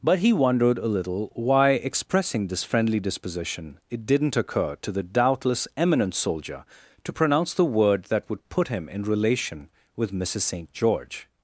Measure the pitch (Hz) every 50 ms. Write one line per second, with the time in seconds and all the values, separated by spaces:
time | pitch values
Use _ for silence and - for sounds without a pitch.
0 | - 147 185 180 180 233 226 165 131 127 127 120 120 120 123 - 104 113 104 95
1 | 87 92 90 98 107 - _ 127 117 127 135 135 139 139 139 123 - 131 - -
2 | - _ - 190 185 - - 110 101 87 92 - - - - 117 113 113 110 107
3 | 95 98 - - - 95 85 87 85 - - - 80 76 71 - _ _ 123 117
4 | 110 107 139 139 147 147 - 120 110 - - 110 87 76 73 _ - - 92 98
5 | 90 90 98 120 120 131 135 131 - 127 123 - - - _ 139 165 180 165 131
6 | 107 95 90 - - 101 82 80 73 - 71 67 - _ - - - _ _ _
7 | _ - - - 160 151 143 151 175 - - - 175 151 113 110 107 101 101 95
8 | 92 - 110 104 - - 110 - _ _ - 185 175 - 120 95 80 71 73 101
9 | 101 107 107 104 107 110 123 120 - - 98 76 71 - _ _ _ _ _ -
10 | 117 98 95 92 92 - - 104 - - - 87 82 - _ - 113 113 101 73
11 | 64 65 - - - _ _ _